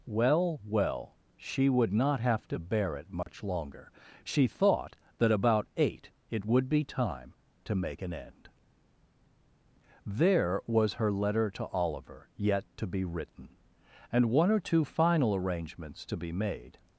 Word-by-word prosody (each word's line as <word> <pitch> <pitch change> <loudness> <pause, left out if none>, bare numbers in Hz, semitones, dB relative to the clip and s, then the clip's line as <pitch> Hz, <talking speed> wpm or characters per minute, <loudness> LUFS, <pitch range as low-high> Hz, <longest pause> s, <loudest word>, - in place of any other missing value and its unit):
Well, 145 +9 +2
well; 105 -1 -2 0.2
she 135 +1 +1
would 125 -6 +3
not 135 +3 +2
have 115 -3 0
to - - -4
bear 95 -1 -1
it 75 +7 -12
much 90 +3 -8
longer; 85 -8 -6 0.3
she 140 -3 +3
thought 200 +8 +2 0.2
that 115 -1 +5
about 110 0 +3
eight - - 0 0.2
it 110 -3 -3
would 125 +4 +3
be 150 +2 +2
time 100 - -4 0.3
to 105 - -2
make 95 0 -3
an 90 -2 -5
end. - - -13 1.6
There 105 - +3
was 110 -3 +2
her 110 -3 0
letter 105 +2 +1
to - - -6
Oliver 85 -4 -4
yet 100 -1 +1
to 110 - -4
be 95 0 -3
written; 85 -2 -9 0.5
and 120 -1 +3
one 160 - +5
or 215 -1 +4
two 165 -4 +2
final 160 -10 +3
arrangements 85 -4 -6
to - - -4
be 85 -1 -7
made. 95 -9 -5
105 Hz, 150 wpm, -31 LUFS, 95-130 Hz, 1.6 s, that